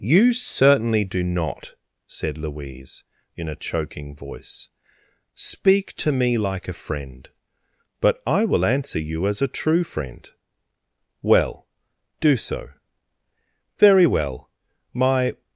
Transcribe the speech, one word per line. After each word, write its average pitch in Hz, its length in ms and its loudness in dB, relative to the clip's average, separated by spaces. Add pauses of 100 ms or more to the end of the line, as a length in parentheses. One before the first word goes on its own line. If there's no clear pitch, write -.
"You 190 300 4
certainly 117 720 2
do 92 180 -2
not," 87 520 -2 (320)
said 78 280 -6
Louise, 71 680 -10 (320)
in 82 120 -6
a 78 80 -6
choking 73 600 -6
voice, 69 520 -12 (680)
"speak - 640 0
to - 140 -2
me 123 280 0
like 95 280 -4
a 90 140 -8
friend; 67 480 -8 (720)
but 104 260 2
I 160 180 0
will 104 220 0
answer 123 320 -2
you 80 300 -2
as 104 160 -2
a 135 140 -4
true 165 260 0
friend." 64 440 -8 (960)
"Well, 90 460 2 (520)
do 147 160 4
so." 64 360 -6 (1040)
"Very 190 300 6
well; 76 420 -2 (420)
my 127 440 0 (200)